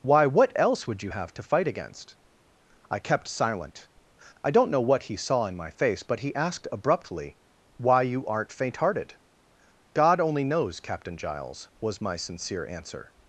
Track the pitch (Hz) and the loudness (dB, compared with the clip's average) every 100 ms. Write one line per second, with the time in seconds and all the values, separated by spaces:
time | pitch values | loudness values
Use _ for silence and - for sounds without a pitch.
0 | 127 147 147 151 262 - 196 254 - 101 | 6 6 8 6 4 4 2 2 -4 -6
1 | 101 95 87 - - 151 170 95 60 - | -6 -8 -8 -10 0 2 2 -4 -10 -14
2 | - - _ _ _ _ _ _ _ 104 | -20 -20 _ _ _ _ _ _ _ -6
3 | - 147 - - 113 104 76 - - _ | 0 -2 -2 -2 -2 -2 -8 -14 -20 _
4 | _ _ - _ 143 214 269 139 120 131 | _ _ -20 _ 2 4 4 2 4 2
5 | - 101 - 131 104 90 82 - 135 92 | 0 -8 -2 0 0 -6 -12 0 0 0
6 | - 117 139 135 165 170 - 110 131 175 | -4 -4 -4 -4 -4 -4 -10 -4 0 0
7 | - 85 71 - _ _ _ - 120 127 | -2 -10 -10 -14 _ _ _ -2 4 4
8 | 127 127 - 107 107 - 127 - 165 175 | 4 -2 -2 -2 -4 -4 -6 0 0 0
9 | 76 - _ _ _ _ _ _ _ 156 | -8 -16 _ _ _ _ _ _ _ 4
10 | 156 175 160 147 135 160 107 80 - 92 | 4 4 2 0 0 0 -2 -6 -8 -8
11 | - 85 85 73 65 - - _ 110 95 | -8 -8 -6 -6 -10 -12 -18 _ -6 -4
12 | 104 85 - 85 - 92 76 87 - 67 | -4 -4 -8 -10 -6 -6 -6 -10 -12 -14
13 | - _ | -16 _